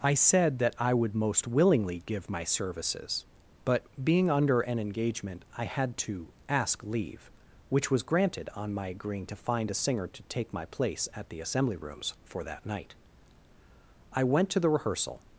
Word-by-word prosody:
I 140 0 +5
said 160 -1 +7
that 120 -1 +2
I 125 +1 +3
would 115 -3 +1
most 110 +1 +3
willingly 120 - +4
give 100 +1 -6
my 90 -4 -4
services, 90 +1 -1 0.4
but 125 -1 +2 0.2
being 175 +3 +5
under 140 -4 +4
an 120 0 -2
engagement 105 -3 -4
I 120 - -2
had 130 -1 -2
to 95 -7 -5 0.2
ask - - +1
leave, 105 -4 -6 0.4
which 140 +1 +2
was 130 -4 +3
granted 175 +2 +1
on 105 0 -5
my 100 -2 -4
agreeing 100 0 -6
to 105 - -9
find 115 0 -2
a 100 - -1
singer 115 -10 0
to - - -16
take - - -6
my - - -5
place - - -2
at - - -10
the 80 - -10
Assembly 130 +4 0
Rooms 75 -2 -6
for - - -8
that - - -10
night. - - -8 1.1
I 130 - +1
went 150 +10 +4
to 195 - +2
the 165 -2 +4
rehearsal 150 -1 0
115 Hz, 180 wpm, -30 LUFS, 100-135 Hz, 1.1 s, said